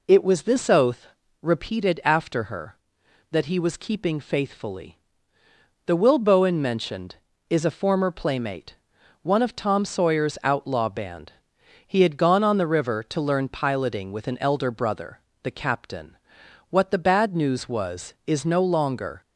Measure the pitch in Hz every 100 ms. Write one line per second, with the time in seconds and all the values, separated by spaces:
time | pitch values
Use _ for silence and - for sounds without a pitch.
0 | - 190 185 180 - 254 - 175 123 120
1 | - _ _ _ 156 165 - 226 190 165
2 | 147 156 - 127 107 95 76 _ _ _
3 | _ _ _ 160 139 180 170 - - 214
4 | 175 151 - 151 139 - 110 92 80 _
5 | _ _ _ _ _ _ _ _ - 170
6 | 226 294 208 190 185 170 135 113 - 95
7 | 90 - _ _ _ 165 160 - 196 190
8 | 190 170 160 131 113 90 - _ _ _
9 | _ _ 156 208 240 - 208 202 202 -
10 | 170 156 151 - 135 143 - 131 110 101
11 | 95 85 78 _ _ _ _ - _ 190
12 | 175 143 170 190 214 208 165 160 123 110
13 | - 170 143 139 135 - 139 139 131 107
14 | 95 104 127 123 139 143 131 113 117 101
15 | 85 - _ _ 131 - 139 120 - 87
16 | 76 _ _ - - - _ 185 190 196
17 | 175 190 220 170 143 127 - 117 92 90
18 | - _ - 151 160 175 185 170 143 120
19 | 92 82 _